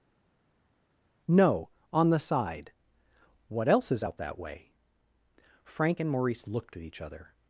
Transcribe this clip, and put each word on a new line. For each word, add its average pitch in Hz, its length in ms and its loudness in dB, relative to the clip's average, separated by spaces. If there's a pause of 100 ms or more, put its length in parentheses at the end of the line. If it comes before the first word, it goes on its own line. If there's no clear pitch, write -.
(1300)
"No, 165 400 4 (240)
on 165 160 4
the 165 100 4
side." 117 540 -4 (760)
"What 113 220 -2
else 214 240 2
is 110 120 0
out 101 180 -4
that 80 200 -10
way?" 78 360 -14 (920)
Frank 165 360 -2
and 160 120 -4
Maurice 127 360 -2
looked 107 300 -8
at 87 60 -12
each 80 180 -14
other. 76 340 -14 (160)